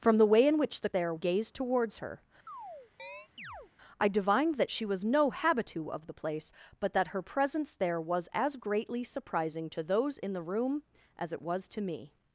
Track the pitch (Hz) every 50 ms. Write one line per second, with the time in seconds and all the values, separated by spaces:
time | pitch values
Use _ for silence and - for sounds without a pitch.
0 | - 233 220 220 220 208 220 226 262 294 311 302 294 226 - - - 208 - 185
1 | 175 170 165 160 175 175 175 202 220 - _ - 262 247 254 247 233 208 - -
2 | - 101 78 - _ _ _ - _ 1077 1077 1047 906 784 659 571 494 440 _ -
3 | 523 539 554 587 622 _ _ - 988 1077 988 762 494 370 _ _ - - - _
4 | 214 208 190 208 185 196 196 240 302 330 302 254 185 - - - 220 202 196 185
5 | 190 220 247 302 302 262 180 - - 320 330 240 - - - 165 156 147 - 151
6 | 160 - 156 - - 160 151 156 - - - - - - - _ 208 190 - 196
7 | 180 170 - 196 175 - - 277 269 277 - 311 302 - - _ 190 175 170 170
8 | 160 160 175 180 170 - - - 240 294 285 254 - 208 208 208 - - 240 240
9 | 247 - - 277 _ - - 170 160 160 151 165 160 160 - 170 160 156 190 214
10 | 269 294 269 - - 196 190 180 165 160 190 220 247 262 285 294 - _ _ _
11 | _ _ _ - 175 165 165 - 143 165 175 190 190 - - 214 208 185 160 117
12 | 120 151 _ _ _ _